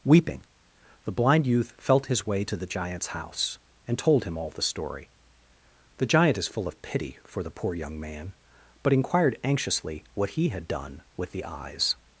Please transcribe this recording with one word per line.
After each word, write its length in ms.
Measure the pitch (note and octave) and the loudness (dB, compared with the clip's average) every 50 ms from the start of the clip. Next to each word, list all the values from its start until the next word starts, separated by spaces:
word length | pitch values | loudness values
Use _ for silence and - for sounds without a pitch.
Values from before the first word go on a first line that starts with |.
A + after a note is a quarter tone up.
| _ | _
Weeping, 400 | C3 D3+ E3+ D#3+ - C#2 - - _ _ _ _ _ _ _ _ - - _ _ | 8 8 8 8 4 -8 -8 -14 _ _ _ _ _ _ _ _ -20 -20 _ _
the 60 | A2 | -4
blind 340 | F#2 A#2+ A#2+ C3 D3+ D#3+ C#3+ | -2 2 4 6 6 6 4
youth 280 | B2+ A#2+ A#2+ A#2 - - | 4 2 2 0 -2 -8
felt 300 | - - - C3 C#3 C3+ | -8 2 4 4 4 4
his 180 | - B2+ - - | 0 -2 -2 0
way 180 | A2 G2+ G2 G#2 | 0 -2 -2 -2
to 140 | - G#2+ | -2 -4
the 80 | E2+ F#2 | -6 -4
giant's 420 | F2+ - F#2+ F2+ F2+ F2+ F2 - | -6 -4 -4 -4 -4 -6 -8 -8
house, 520 | - - E2 D#2+ - - - - - - - _ _ _ _ _ | -8 -8 -8 -10 -10 -6 -6 -6 -6 -6 -12 _ _ _ _ _
and 120 | - A#2 - | -4 -4 2
told 240 | - D#3+ D#3 B2+ - | 4 4 4 4 2
him 140 | G2 E2 | -2 -6
all 120 | D#2+ D#2+ D2+ | -6 -6 -6
the 120 | - - | -6 -4
story. 480 | - - - - D#2 D2 C#2 C#2 - _ _ _ _ _ _ _ _ _ _ _ _ _ _ _ _ _ _ | -4 -4 -4 -4 -6 -6 -8 -10 -14 _ _ _ _ _ _ _ _ _ _ _ _ _ _ _ _ _ _
The 100 | - C3+ | -6 0
giant 300 | A#2 - D#3 E3+ D#3+ A#2 G2+ | 4 4 6 6 6 4 0
is 80 | F2 | -4
full 200 | - - A2+ F#2+ | -4 -6 -6 -6
of 140 | E2 - _ | -6 -8 _
pity 380 | - - - - D2+ C2+ C2 - _ | -14 -6 -4 -4 -4 -6 -10 -16 _
for 200 | - - G2 F2 | -10 -8 -8 -8
the 80 | C#2+ | -8
poor 240 | - - - G2+ E2+ | -8 -6 -4 -4 -4
young 240 | E2+ D2+ D2 D#2 D#2 | -4 -6 -8 -8 -8
man, 340 | D#2 D#2 D#2 D2+ D#2 F#2+ - _ _ _ _ - - _ _ _ | -8 -10 -10 -10 -12 -12 -14 _ _ _ _ -20 -20 _ _ _
but 120 | _ C#3 C3+ | _ 2 2
inquired 440 | C3 C3 - - F3+ F3 C#3 A2+ - - | 4 2 2 2 4 4 4 2 0 -2
anxiously 600 | C3 C#3+ C#3 - - - - - E2+ D#2 D#2 - - - | -2 0 0 0 -2 -4 -4 -4 -6 -8 -10 -12 -10 -2
what 160 | G2+ G2+ G2 | -2 -2 -2
he 180 | - D#3 E3+ D#3+ | 0 -2 -2 -2
had 180 | G2 F2+ E2+ | -2 -4 -6
done 360 | - E2 C#2 C#2 C2+ C#2 D2+ - _ _ | -6 -6 -6 -6 -10 -12 -16 -18 _ _
with 160 | - F2+ - | -8 -8 -6
the 140 | - F#2+ E2 | -6 -10 -8
eyes. 500 | E2 D#2+ C#2+ C#2 C#2+ C#2+ C#2 - - - - _ _ _ _ | -8 -10 -10 -12 -12 -4 -2 -2 -2 -2 -4 _ _ _ _